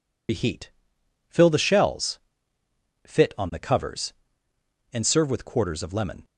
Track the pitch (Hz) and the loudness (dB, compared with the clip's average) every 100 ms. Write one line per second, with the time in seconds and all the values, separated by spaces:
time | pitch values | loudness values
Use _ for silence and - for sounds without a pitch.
0 | _ _ - 104 120 - - _ _ _ | _ _ -8 -4 -4 -4 -16 _ _ _
1 | _ _ _ - 170 151 - 196 107 - | _ _ _ 4 4 4 2 4 2 0
2 | - - _ _ _ _ _ _ _ _ | -8 -10 _ _ _ _ _ _ _ _
3 | _ - 147 - 92 - - 123 71 - | _ 2 2 2 -6 -6 -2 -2 -2 -10
4 | - _ _ _ _ _ _ _ _ 120 | -12 _ _ _ _ _ _ _ _ -4
5 | 113 160 151 120 - 127 98 78 85 101 | 0 0 0 -4 -2 -2 -2 -4 -6 -4
6 | 95 - _ | -6 -8 _